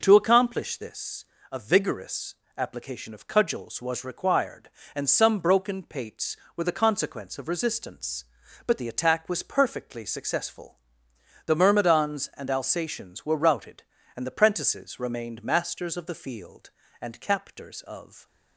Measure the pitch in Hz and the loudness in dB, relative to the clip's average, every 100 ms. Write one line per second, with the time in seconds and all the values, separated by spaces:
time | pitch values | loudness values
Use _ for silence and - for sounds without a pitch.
0 | - 202 214 240 240 147 113 - 98 - | 10 8 8 4 4 -2 -6 -10 -10 -12
1 | - - - _ - 131 104 185 196 107 | -14 -14 -18 _ -12 -12 2 2 4 -4
2 | 92 - - - _ - 127 123 - 123 | -6 -10 -10 -16 _ -6 -6 -6 -10 -10
3 | 117 107 - 214 180 110 90 - 123 127 | -10 -14 0 2 2 -4 -8 -8 -6 -6
4 | 131 - 185 165 95 - - _ - 147 | -6 -2 2 2 0 -8 -20 _ -10 -4
5 | 139 - 226 214 165 190 190 190 - 143 | 0 4 4 4 4 4 2 -8 -6 -8
6 | 113 _ - - - - 170 - 220 208 | -8 _ -10 -10 -12 -4 -4 2 2 2
7 | 151 117 95 - 123 170 240 - - 85 | -4 -6 -10 -10 -6 -2 -2 -4 -10 -12
8 | - - - _ - - - 233 117 - | -10 -10 -14 _ -20 -10 -2 -2 -2 0
9 | 165 160 - 175 - - 269 - - 120 | 2 2 -2 -6 -2 2 2 0 -10 -10
10 | 107 139 - 147 - - 69 _ _ _ | -8 -8 -4 -4 -6 -14 -20 _ _ _
11 | _ _ _ - - 156 190 208 180 160 | _ _ _ -14 -2 4 6 6 6 4
12 | 151 147 - - 135 135 127 175 160 - | 2 -4 -8 -8 -2 -2 -2 -4 -4 -8
13 | 95 90 151 156 160 123 - - _ _ | -12 -10 -2 4 4 2 -4 -20 _ _
14 | _ - 127 - 214 208 139 98 92 - | _ -8 -8 4 4 4 -4 -4 -10 -6
15 | 123 120 120 113 110 165 165 - 175 175 | -4 -4 -6 -8 0 0 0 -8 -6 -6
16 | 160 165 - 113 87 104 - _ _ _ | -8 -10 -8 -10 -12 -16 -20 _ _ _
17 | 120 113 - 98 - - 85 - - 104 | -12 -10 -2 -2 -4 -18 -14 -14 -12 -14
18 | 87 - - _ _ | -14 -20 -20 _ _